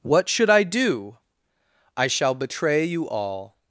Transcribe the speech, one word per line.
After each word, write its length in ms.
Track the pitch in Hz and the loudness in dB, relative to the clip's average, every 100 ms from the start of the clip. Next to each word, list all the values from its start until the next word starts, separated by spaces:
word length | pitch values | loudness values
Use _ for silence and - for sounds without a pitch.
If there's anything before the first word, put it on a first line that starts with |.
What 280 | - 156 185 | 4 2 2
should 200 | - 214 | 0 4
I 140 | 208 | 4
do? 540 | 185 214 254 127 101 113 _ _ _ _ _ _ _ | 4 0 0 -2 -8 -18 _ _ _ _ _ _ _
I 120 | - 131 | -4 -2
shall 260 | - 135 | 0 0
betray 520 | 131 131 - 160 147 | 0 -6 -2 0 2
you 220 | 170 170 156 | 0 -4 -4
all." 500 | 110 101 95 98 _ _ | -4 -6 -8 -12 _ _